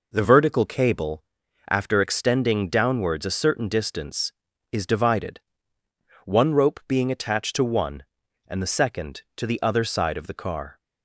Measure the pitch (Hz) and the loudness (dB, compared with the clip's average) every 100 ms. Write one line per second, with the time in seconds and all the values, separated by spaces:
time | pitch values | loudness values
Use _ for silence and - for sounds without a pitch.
0 | _ 101 104 135 147 131 104 - 127 98 | _ -2 6 6 6 0 -2 0 0 0
1 | 78 78 _ _ _ _ - 101 - 104 | -4 -6 _ _ _ _ -4 -2 2 0
2 | 98 - 127 127 117 104 95 113 120 127 | 2 0 0 0 0 0 0 0 0 0
3 | 90 80 95 - 156 - 107 107 - - | -2 -2 -4 0 0 0 -2 -2 -2 -8
4 | 71 - - _ _ _ _ 110 92 107 | -8 -6 -8 _ _ _ _ -6 -2 2
5 | 117 110 - - _ _ _ _ _ _ | 2 2 -4 -14 _ _ _ _ _ _
6 | _ _ - 104 147 143 139 - - 131 | _ _ 0 4 4 4 2 0 -2 0
7 | 127 131 - 110 - - 123 113 76 71 | 0 -4 -2 -2 -2 -2 0 0 -2 -6
8 | - _ _ _ _ 95 92 - 135 - | -16 _ _ _ _ -4 -2 0 0 -2
9 | 76 65 _ - 113 117 113 110 113 - | -10 -12 _ -8 -4 -2 0 0 -2 -2
10 | 82 78 78 - 98 78 69 - _ _ | -2 -2 -10 -8 -6 -6 -10 -18 _ _